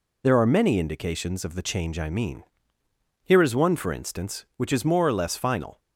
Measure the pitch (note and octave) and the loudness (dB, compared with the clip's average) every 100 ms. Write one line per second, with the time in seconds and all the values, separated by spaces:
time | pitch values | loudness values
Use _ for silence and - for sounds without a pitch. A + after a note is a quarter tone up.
0 | _ _ C3 B2+ A2+ F3 A3+ G2+ D#2+ D#2 | _ _ 2 4 4 4 4 2 0 -4
1 | F2+ D#2+ F2 F#2 F2 E2+ - - E2 D#2+ | -6 -6 -6 -6 -6 -8 -6 -4 -4 -4
2 | D#2 F#2+ G#2 B1+ - _ _ _ _ _ | -4 -4 -4 -8 -16 _ _ _ _ _
3 | _ _ - F#3 D#3 A#2+ E3+ D#3+ F#2 C2 | _ _ 2 4 4 2 2 0 -2 -6
4 | - - F#2 - _ - B2 C3 D3+ F3 | -8 -8 -8 -10 _ -8 -2 0 2 2
5 | E3 G2+ E2+ - B2+ A#2 A#1+ - _ | 2 2 -2 -2 -2 -2 -6 -16 _